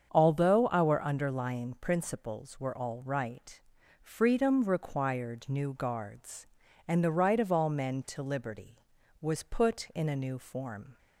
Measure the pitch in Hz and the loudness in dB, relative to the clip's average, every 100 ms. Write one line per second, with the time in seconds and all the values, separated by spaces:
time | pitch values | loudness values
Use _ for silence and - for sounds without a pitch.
0 | _ 165 160 156 175 208 240 180 160 147 | _ 6 6 6 4 6 4 4 4 2
1 | 147 139 139 131 123 123 120 127 - 175 | 0 -2 -2 -2 -4 -4 -8 -6 -2 -2
2 | - - 117 107 131 - 135 - 123 117 | -2 -8 -8 -10 -12 -8 -6 -4 -6 -6
3 | 131 139 120 127 - - _ _ _ _ | -4 -4 -4 -8 -18 -20 _ _ _ _
4 | - - 226 247 269 269 208 180 - 147 | -20 2 2 4 2 2 2 0 0 -2
5 | 135 127 120 117 - 139 143 131 131 117 | 0 -2 -6 -8 -4 -2 -2 -2 -4 -4
6 | 101 113 - - - _ _ _ - 170 | -8 -14 -16 -18 -18 _ _ _ 0 2
7 | 170 160 185 226 202 170 156 147 131 135 | 2 2 4 2 2 2 2 0 -2 -4
8 | - - 135 139 117 101 92 - _ _ | -6 -8 -4 -4 -6 -10 -16 -20 _ _
9 | _ _ 156 156 - - 226 - - - | _ _ -4 -4 -4 2 2 0 -10 -4
10 | 156 139 131 131 - 127 131 101 123 120 | -2 -2 -4 -6 -8 -8 -8 -10 -14 -20
11 | _ _ | _ _